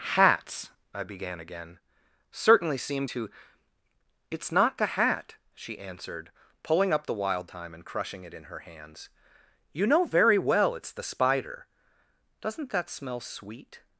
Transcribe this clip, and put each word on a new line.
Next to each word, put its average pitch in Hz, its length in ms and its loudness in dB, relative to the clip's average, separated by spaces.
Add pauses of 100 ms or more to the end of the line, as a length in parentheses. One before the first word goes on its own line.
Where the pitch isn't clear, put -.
(140)
"Hats," - 560 2 (240)
I 101 80 -4
began 90 360 -6
again, 85 400 -12 (520)
"certainly 170 480 4
seem 139 280 -2
to" 117 220 -4 (1000)
"It's - 180 -6
not 196 280 2
the 208 180 -2
hat," 214 400 0 (220)
she - 240 -10
answered, 90 500 -10 (320)
pulling 180 300 4
up 151 120 0
the 113 140 -2
wild 92 320 0
thyme 85 260 -10
and 82 120 -16
crushing 98 360 -4
it 85 120 -12
in 82 180 -14
her 82 80 -10
hands, 78 480 -16 (640)
"you 175 140 0
know 311 180 4
very 208 340 6
well 151 380 4
it's - 160 -12
the 104 100 -8
spider. 131 640 0 (760)
Doesn't 311 300 -4
that 185 180 -2
smell 123 320 -6
sweet?" - 600 -14 (160)